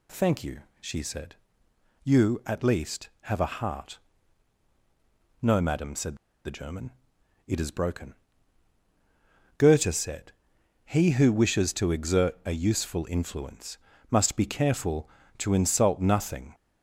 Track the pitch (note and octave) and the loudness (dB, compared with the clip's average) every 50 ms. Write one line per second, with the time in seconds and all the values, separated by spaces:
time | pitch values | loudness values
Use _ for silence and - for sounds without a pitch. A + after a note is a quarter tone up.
0 | _ _ - - F#3+ F3+ D#3+ - - C#2 B1 B1 - _ _ _ - - - E2 | _ _ -4 0 0 0 0 0 -4 -12 -12 -12 -18 _ _ _ -14 -8 -8 -6
1 | D2+ - - E2 D#2 E2+ - _ _ _ _ _ _ _ _ _ _ _ _ _ | -6 -6 -10 -12 -12 -14 -20 _ _ _ _ _ _ _ _ _ _ _ _ _
2 | _ C3+ C#3 C3 A2 G#2 A#2+ - _ - A2 - - B2 A#2+ E2 D2+ - - - | _ 4 4 6 6 4 2 -2 _ -8 -6 -2 0 0 0 0 -2 -6 -10 -14
3 | - - _ _ _ - A2 F2+ F2+ - - - A#2 G2 C#2+ C#2 - - - _ | -14 -18 _ _ _ -6 -2 -2 -2 -4 -2 -6 -6 -6 -6 -8 -12 -16 -20 _
4 | _ _ _ _ _ _ _ _ _ _ _ _ _ _ _ _ _ _ _ _ | _ _ _ _ _ _ _ _ _ _ _ _ _ _ _ _ _ _ _ _
5 | _ _ _ _ _ _ _ _ - A#2 A2 G2 F2 D#2+ D2+ D2 D#2 C#2+ D2 - | _ _ _ _ _ _ _ _ 2 2 4 4 4 0 -2 -4 -6 -10 -10 -8
6 | - E2 C#2+ - _ _ _ _ _ D2+ C#2+ - C#2 D2 E2+ F#2+ B2 C3 - _ | -8 -8 -10 -10 _ _ _ _ _ -14 -12 -10 -12 -10 -10 -10 -12 -14 -16 _
7 | _ _ _ _ _ _ _ _ _ - F#2 E2 E2 D2 - - F2 F2 E2+ - | _ _ _ _ _ _ _ _ _ -6 -4 -4 -4 -6 -4 -4 -4 -4 -4 -8
8 | - - - _ _ _ _ _ _ _ _ _ _ _ _ _ _ _ _ _ | -16 -18 -20 _ _ _ _ _ _ _ _ _ _ _ _ _ _ _ _ _
9 | _ _ _ _ _ _ _ _ _ _ _ _ C#3 D3+ D#3 D3 - F#2+ D#2+ - | _ _ _ _ _ _ _ _ _ _ _ _ 8 8 8 6 4 -2 -4 -4
10 | - F#2 D#2 D#2+ _ - _ _ _ _ _ _ _ _ _ _ _ - - D3+ | -6 -8 -10 -14 _ -20 _ _ _ _ _ _ _ _ _ _ _ -2 0 2
11 | F3 F3+ C3+ B2 C#3 B2+ G#2+ G#2+ A#2 - - A2 F#2 F2 - - G2+ F2 E2 D#2 | 4 4 4 6 4 4 6 4 2 2 2 0 0 -2 -2 -2 0 0 0 -2
12 | D#2 E2 F#2 F#2 F2+ E2+ - _ _ F2+ E2+ D#2+ E2+ G#2+ A2 - - - - F2+ | -2 2 2 4 4 2 0 _ _ -6 -4 -2 0 0 0 -2 -4 -6 -6 -6
13 | D#2 C#2 F2 F2 E2+ - - D2+ C2+ - - _ - - - _ _ _ _ _ | -6 -2 -2 -4 -4 -4 -8 -10 -10 -12 -14 _ -16 -16 -16 _ _ _ _ _
14 | _ _ B2 G#2+ G2+ - - - G2+ - - - C#3+ C#3+ B2+ - - F2 D#2 D#2 | _ _ 2 2 2 2 0 -2 -2 -2 0 0 0 0 0 0 -4 -4 -4 -4
15 | - _ - _ _ _ _ - - G#2+ G2 F#2+ F#2 - - - A#2 G2+ F2 - | -8 _ -20 _ _ _ _ -8 -2 2 2 2 2 2 2 4 2 2 2 2
16 | F#2 F#2+ G#2 G#2 - - - C2 C2 C#2+ - _ _ _ _ _ | 2 2 2 0 -2 -6 -12 -12 -14 -18 -20 _ _ _ _ _